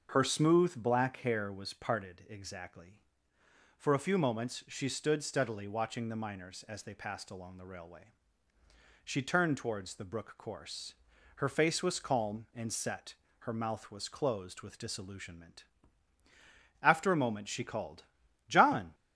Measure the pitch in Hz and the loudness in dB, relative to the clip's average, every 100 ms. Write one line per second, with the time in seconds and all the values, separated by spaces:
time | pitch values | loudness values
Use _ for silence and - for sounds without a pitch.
0 | - 135 131 - 156 170 175 127 120 120 | 4 4 4 4 8 8 6 2 2 4
1 | 127 - 127 110 101 98 98 - - 113 | 2 0 0 0 -2 -6 -10 -8 -2 -2
2 | 95 90 - 104 95 95 90 - 87 101 | -4 -16 -16 -12 -10 -10 -12 -16 -20 -20
3 | _ _ _ _ _ _ _ _ 147 139 | _ _ _ _ _ _ _ _ 2 2
4 | 185 196 135 113 123 - - - 135 - | 2 4 4 2 -4 -8 -10 -4 -2 0
5 | 151 151 147 143 120 104 101 107 113 123 | 0 0 0 0 0 -2 -4 -2 -2 -2
6 | 113 110 107 98 90 - - 104 - 101 | -4 -4 -6 -8 -12 -14 -12 -12 -12 -10
7 | 107 95 - 95 90 92 92 92 85 85 | -8 -8 -10 -12 -12 -14 -12 -12 -14 -18
8 | 110 _ _ _ _ _ _ - - _ | -20 _ _ _ _ _ _ -20 -20 _
9 | - 143 131 180 170 131 120 104 92 - | -6 -4 2 2 4 2 -2 -4 -8 -10
10 | 95 110 - - - 87 - - - - | -6 -8 -8 -14 -12 -10 -10 -12 -12 -16
11 | _ - - - 139 - 160 - 180 - | _ -20 -20 -4 -2 4 2 2 -2 -2
12 | - 131 107 110 110 120 113 - 123 104 | 0 0 2 -6 -10 -8 -6 -4 -4 -6
13 | - - _ _ - 113 113 107 - 101 | -10 -20 _ _ -6 -2 -2 -4 -8 -10
14 | - - 143 104 92 - 104 - 117 - | -10 -2 -2 -2 -6 -12 -14 -10 -8 -8
15 | 95 98 - 85 85 - - _ _ _ | -8 -10 -12 -14 -18 -20 -20 _ _ _
16 | _ _ _ - - - _ _ 143 160 | _ _ _ -20 -20 -20 _ _ 6 6
17 | 196 170 123 104 101 - - 113 82 80 | 6 4 4 0 -6 -6 -4 -4 -4 -12
18 | _ _ _ _ - 165 269 131 85 - | _ _ _ _ 4 8 8 6 -4 -16
19 | _ | _